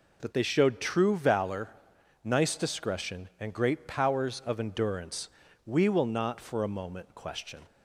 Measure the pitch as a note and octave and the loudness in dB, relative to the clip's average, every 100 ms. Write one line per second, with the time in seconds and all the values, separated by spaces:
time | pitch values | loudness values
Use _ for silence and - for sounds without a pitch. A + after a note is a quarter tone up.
0 | _ _ A#2 C3+ A#2 - C#3 A#2 - F3 | _ _ -4 -2 2 6 6 4 -2 2
1 | G3 G3+ C#3 G2+ F#2 F#2+ A2 - - _ | 4 4 4 4 2 -4 -8 -14 -20 _
2 | _ _ A2 B2+ D#3 - E3 - A2 F#2 | _ _ 0 2 2 0 -4 -4 -4 -4
3 | - F#2 F#2 _ G#2+ G2+ B2 D#3 - - | -6 -10 -12 _ -8 0 0 0 -6 0
4 | C3+ C3+ C3 A#2 A#2+ A2 A2 G2 A2 F#2+ | 0 2 -2 -4 -6 -4 -4 0 -2 -2
5 | E2+ - - _ - _ - C#3 G3+ F#3+ | -8 -10 -12 _ -20 _ -2 2 4 4
6 | A#2+ A2+ A2+ A#2 - A#2 G#2 G2+ F2+ F2+ | 2 0 -2 -6 -6 -2 -2 -2 -8 -10
7 | - - E2 D2+ - - D2+ _ | -14 -12 -10 -10 -14 -18 -20 _